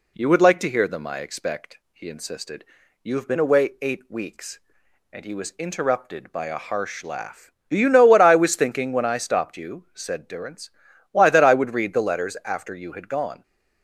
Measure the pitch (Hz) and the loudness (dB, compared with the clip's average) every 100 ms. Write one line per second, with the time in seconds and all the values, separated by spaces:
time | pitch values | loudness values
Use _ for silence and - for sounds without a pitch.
0 | _ - 127 170 180 180 165 120 98 85 | _ -6 2 6 6 4 -2 -2 -2 -4
1 | 73 69 73 - 85 76 - - _ _ | -10 -10 -12 -8 -8 -8 -14 -20 _ _
2 | 87 78 - 78 - 76 _ _ _ _ | -16 -14 -14 -14 -12 -16 _ _ _ _
3 | 113 135 135 131 147 143 135 _ 135 131 | -8 -8 -4 -2 2 2 2 _ -8 -8
4 | _ 113 92 - - - _ _ _ _ | _ -10 -10 -12 -18 -18 _ _ _ _
5 | _ 101 104 101 92 - 170 175 135 123 | _ -18 -12 -10 -10 -10 -10 -4 -2 -2
6 | _ 80 69 87 80 80 - 104 98 - | _ -16 -12 -10 -8 -8 -6 -8 -6 -12
7 | 82 73 - - _ _ _ 180 262 262 | -12 -12 -12 -18 _ _ _ -2 4 6
8 | 240 220 175 165 165 - 131 123 131 127 | 8 8 8 6 2 0 -2 -2 -4 -2
9 | 120 120 - 98 82 - 82 147 _ - | -2 -6 -2 -2 -2 -10 -14 -16 _ -16
10 | - 85 76 87 110 165 - _ _ _ | -10 -10 _ -14 -14 -16 -20 _ _ _
11 | _ 202 180 160 143 131 127 117 107 117 | _ 4 6 8 6 4 0 -4 -2 -2
12 | 104 85 92 - - 90 - 92 90 98 | -2 -4 -6 -10 -10 -10 -10 -14 -12 -14
13 | 92 139 120 64 _ _ _ _ | -8 -6 -6 -10 _ _ _ _